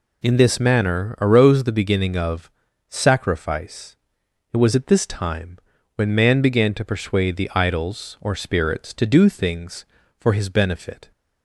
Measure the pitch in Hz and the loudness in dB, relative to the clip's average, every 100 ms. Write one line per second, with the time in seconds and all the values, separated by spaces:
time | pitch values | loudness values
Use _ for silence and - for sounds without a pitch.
0 | _ _ 120 123 123 - 123 123 95 87 | _ _ -2 4 4 4 0 2 0 -2
1 | 101 - 104 117 139 139 127 110 101 98 | -6 -2 4 8 8 4 0 -2 0 0
2 | 95 92 82 82 - _ _ _ _ - | 0 -2 -4 -6 -10 _ _ _ _ -2
3 | 139 131 - 82 - 78 - - - _ | 0 0 -2 -6 -6 -8 -8 -20 -20 _
4 | _ _ _ _ _ 117 117 131 - 196 | _ _ _ _ _ 0 2 2 2 0
5 | - - 87 80 85 87 _ _ _ - | 0 -8 -6 -8 -12 -20 _ _ _ -4
6 | 104 107 117 131 135 123 107 87 107 101 | -2 2 4 4 2 2 -2 -2 -8 -8
7 | - 98 92 90 95 95 90 85 85 104 | -4 -2 0 -2 -4 -2 0 -2 -6 -10
8 | - - 107 95 - 87 80 - - - | -16 -10 -8 -8 -4 -2 -2 -4 -10 -6
9 | 110 139 202 - 90 85 85 - - _ | 2 4 4 0 -6 -6 -12 -18 -20 _
10 | _ _ 117 104 98 104 98 87 - - | _ _ 0 0 -2 0 0 -2 -8 -16
11 | - _ _ _ | -20 _ _ _